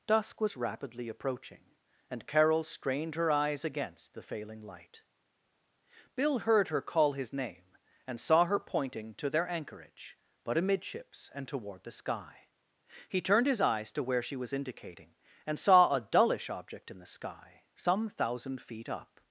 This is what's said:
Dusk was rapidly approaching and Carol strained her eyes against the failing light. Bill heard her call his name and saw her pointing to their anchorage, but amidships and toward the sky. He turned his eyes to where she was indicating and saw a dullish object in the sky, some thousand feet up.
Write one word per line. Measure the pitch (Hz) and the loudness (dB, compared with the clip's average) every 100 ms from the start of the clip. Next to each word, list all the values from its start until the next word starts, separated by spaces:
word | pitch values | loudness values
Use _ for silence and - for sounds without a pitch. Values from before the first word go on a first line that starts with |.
| - | 4
Dusk | 220 208 - | 2 2 -2
was | 214 - | -2 0
rapidly | 117 - 127 117 117 | -4 -4 -8 -8 -8
approaching | 107 139 127 - - _ _ _ _ _ | -4 -4 -4 -10 -20 _ _ _ _ _
and | 127 - | -10 0
Carol | 156 156 160 | 4 6 4
strained | 160 - 139 135 160 | 0 -4 -2 -2 -2
her | 151 165 | -2 0
eyes | 147 147 147 | 2 0 -2
against | 160 143 107 85 - | -4 -4 -6 -8 -14
the | 113 | -14
failing | - 113 107 110 | -8 -8 -8 -12
light. | 104 90 - - _ _ _ _ _ _ _ _ _ - _ | -12 -16 -18 -20 _ _ _ _ _ _ _ _ _ -20 _
Bill | - 294 262 | -2 0 2
heard | 214 220 185 | 4 4 4
her | 151 | -2
call | - 165 151 | 0 4 4
his | 139 123 | 2 -4
name | 139 123 90 _ _ _ _ | -4 -6 -8 _ _ _ _
and | - 120 | -10 -6
saw | - 160 | 4 4
her | 175 202 | 6 0
pointing | - 160 135 113 110 | 0 -2 -2 -6 -10
to | 104 139 | -6 0
their | 151 175 | 0 0
anchorage, | 170 143 92 78 - - - _ _ | -6 -8 -14 -18 -18 -18 -18 _ _
but | - 139 | 0 2
amidships | 190 196 - 110 - - - | 2 0 -2 -10 -12 -14 -10
and | 139 135 | -8 -6
toward | 135 101 92 | -6 -6 -10
the | 117 | -10
sky. | - - 113 82 - _ _ _ _ _ - - | -6 -4 -4 -6 -18 _ _ _ _ _ -20 -4
He | 185 | -2
turned | 180 214 254 | 4 4 4
his | 240 | 4
eyes | 143 110 110 | 2 2 -2
to | - | -4
where | 127 123 | 0 0
she | 117 | 0
was | 135 123 | -6 -2
indicating | 139 135 - 98 87 82 _ _ - | -4 -4 -8 -14 -14 -20 _ _ -12
and | - 151 | -6 0
saw | - 185 165 | 8 8 8
a | 135 | 4
dullish | 110 175 226 113 - | 4 4 6 2 -4
object | 95 - 104 - | -8 -8 -12 -12
in | 98 | -12
the | |
sky, | 90 - 98 85 - - _ | -10 -8 -8 -10 -20 -20 _
some | - - 196 220 | -2 2 2 0
thousand | - 120 123 135 131 | -2 -2 -2 -4 -8
feet | - 113 117 | -8 -10 -6
up. | 110 - _ _ | -8 -8 _ _